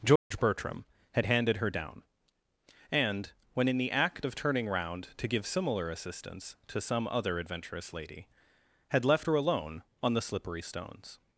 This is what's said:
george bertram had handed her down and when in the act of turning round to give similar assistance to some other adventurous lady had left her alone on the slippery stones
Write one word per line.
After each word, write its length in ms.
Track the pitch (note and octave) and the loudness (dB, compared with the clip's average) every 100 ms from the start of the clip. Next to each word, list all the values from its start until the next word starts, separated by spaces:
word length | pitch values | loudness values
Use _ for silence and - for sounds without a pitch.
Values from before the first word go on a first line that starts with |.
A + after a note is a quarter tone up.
george 360 | A2+ D3 _ - | 8 6 _ 2
bertram 460 | A2 G2 F2+ E2+ - _ _ | 2 2 -4 -8 -12 _ _
had 160 | - G#2 | 0 4
handed 300 | A#2+ A#2 G2+ | 4 4 2
her 120 | G#2 | 0
down 320 | E2+ D#2 - _ _ _ _ _ _ - - - | -2 -6 -12 _ _ _ _ _ _ -20 -20 -2
and 420 | D3+ A#2+ G2+ G2+ - _ | 2 2 0 -6 -14 _
when 140 | - B2+ | 0 2
in 100 | B2+ | 2
the 140 | B2+ | 0
act 340 | C#3 E3+ - | 2 0 0
of 80 | C3+ | -6
turning 340 | - D3 C3 A2 | -2 0 0 2
round 420 | F#2 E2+ F2 - - | 0 0 -6 -8 -6
to 100 | A2+ | 0
give 180 | A#2 | 0
similar 460 | - F#3 F3 G#2 E2 | 0 -2 0 0 -2
assistance 640 | E2 F2+ - - F2+ - - - | -4 -8 -10 -12 -12 -14 -18 -6
to 140 | A2 | -6
some 260 | - A#2 A2 | -2 -2 0
other 300 | A#2+ G2+ E2+ | -2 0 -2
adventurous 560 | E2+ E2+ - E2+ - | -4 -8 -8 -10 -8
lady 340 | E2+ D2 E2 - _ _ _ _ _ _ | -10 -10 -12 -16 _ _ _ _ _ _
had 160 | C#3 | 2
left 220 | B2 D3+ | 4 4
her 100 | - | 4
alone 480 | D3+ D3 C#3 D#2 D#2+ - _ | 2 2 0 -4 -10 -14 _
on 120 | B2 | 2
the 80 | A#2 | 2
slippery 420 | - G2 - E2 | 0 -4 -4 -8
stones 560 | - E2+ F#2 - - - _ | -6 -10 -10 -14 -18 -20 _